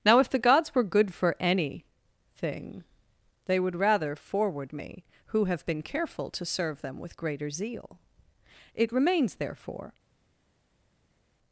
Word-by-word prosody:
Now 225 Hz, +4 st, +10 dB
if 270 Hz, -, +4 dB
the 265 Hz, -, +1 dB
gods 265 Hz, +7 st, +6 dB
were 250 Hz, -, +4 dB
good 205 Hz, -1 st, +3 dB
for 175 Hz, -2 st, +1 dB
any 175 Hz, -5 st, 0 dB, 0.5 s
thing, -, -, -7 dB, 0.6 s
they 185 Hz, 0 st, +2 dB
would 185 Hz, -1 st, -1 dB
rather 190 Hz, -6 st, +2 dB
forward 155 Hz, -6 st, -3 dB
me, 170 Hz, +4 st, -11 dB, 0.2 s
who 215 Hz, -1 st, +2 dB
have 180 Hz, -4 st, -3 dB
been 155 Hz, -2 st, -3 dB
careful 325 Hz, -, -4 dB
to 175 Hz, -, -6 dB
serve 165 Hz, -4 st, -2 dB
them 130 Hz, -, -8 dB
with 175 Hz, -, -13 dB
greater 150 Hz, -2 st, -4 dB
zeal. 210 Hz, +10 st, -8 dB, 0.8 s
It 230 Hz, 0 st, +1 dB
remains, 280 Hz, -, +3 dB
therefore -, -, -9 dB
185 Hz, 140 wpm, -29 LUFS, 165-230 Hz, 0.8 s, Now